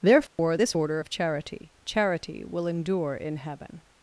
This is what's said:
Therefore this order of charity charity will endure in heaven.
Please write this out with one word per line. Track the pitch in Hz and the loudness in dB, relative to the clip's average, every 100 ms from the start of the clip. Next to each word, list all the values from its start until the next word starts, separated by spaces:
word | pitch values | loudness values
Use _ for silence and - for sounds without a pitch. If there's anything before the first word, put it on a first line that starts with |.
Therefore | 180 277 - - 165 | 8 6 6 -2 0
this | 165 240 | 2 2
order | 170 151 156 | 2 0 -2
of | 151 | -4
charity | - 165 147 - - - _ | -2 -2 -2 -6 -14 -16 _
charity | - 214 202 170 - - | -4 0 2 0 -4 -12
will | - 175 170 | -6 -4 -2
endure | 170 165 190 147 135 | -2 -2 -2 -2 -4
in | 156 151 | -6 -6
heaven. | 147 143 - 160 _ _ | -8 -12 -14 -18 _ _